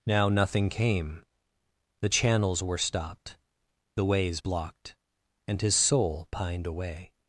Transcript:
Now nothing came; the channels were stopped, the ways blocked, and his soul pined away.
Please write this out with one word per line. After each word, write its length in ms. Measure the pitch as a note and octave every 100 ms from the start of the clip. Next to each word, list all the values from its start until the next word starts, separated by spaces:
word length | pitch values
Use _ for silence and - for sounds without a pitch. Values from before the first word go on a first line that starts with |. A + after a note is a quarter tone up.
| -
Now 220 | G#2 G2+
nothing 400 | G2+ G2 G#2 G2
came; 560 | - A#2 F#2+ D#2 D#2 _ _ _ _ _ _ _ _
the 80 | G2+
channels 560 | - A#2+ A2+ G2 F2
were 140 | F#2 F2
stopped, 600 | - F#2 D#2+ F2 - - _ _ _ _ _
the 100 | -
ways 340 | G2 G2 F#2
blocked, 640 | E2 G2 F2 D#2+ _ - - _ _ _ _ -
and 140 | G2+
his 140 | G#2+
soul 520 | - - C#3 F2+ D#2 E2
pined 340 | - F2+ F2 F2
away. 460 | E2 F2+ D#2+ F#2 _